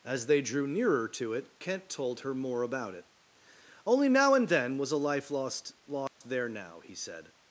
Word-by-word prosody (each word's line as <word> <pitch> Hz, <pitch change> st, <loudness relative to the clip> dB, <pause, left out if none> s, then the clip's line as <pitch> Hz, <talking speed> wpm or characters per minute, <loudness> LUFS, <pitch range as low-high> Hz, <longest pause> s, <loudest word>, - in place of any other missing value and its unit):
As 125 Hz, -1 st, -4 dB
they 145 Hz, +2 st, +5 dB
drew 140 Hz, +2 st, -1 dB
nearer 145 Hz, -, +2 dB
to 110 Hz, -, -5 dB
it, -, -, -7 dB
Kent 190 Hz, +1 st, -5 dB
told 125 Hz, -8 st, -4 dB
her 135 Hz, 0 st, -4 dB
more 130 Hz, -2 st, -3 dB
about 120 Hz, -6 st, -5 dB
it. -, -, -16 dB, 0.8 s
Only 255 Hz, +6 st, +5 dB
now 275 Hz, +1 st, +8 dB
and 255 Hz, -4 st, +5 dB
then 135 Hz, -7 st, +2 dB
was 140 Hz, +1 st, -2 dB
a 155 Hz, -, +2 dB
life 145 Hz, -1 st, -1 dB
lost 135 Hz, -3 st, -4 dB
lost 135 Hz, -4 st, -7 dB
there 125 Hz, -2 st, -2 dB
now, 90 Hz, -7 st, -11 dB
he -, -, -19 dB
said. -, -, -10 dB
135 Hz, 200 wpm, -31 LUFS, 125-150 Hz, 0.8 s, now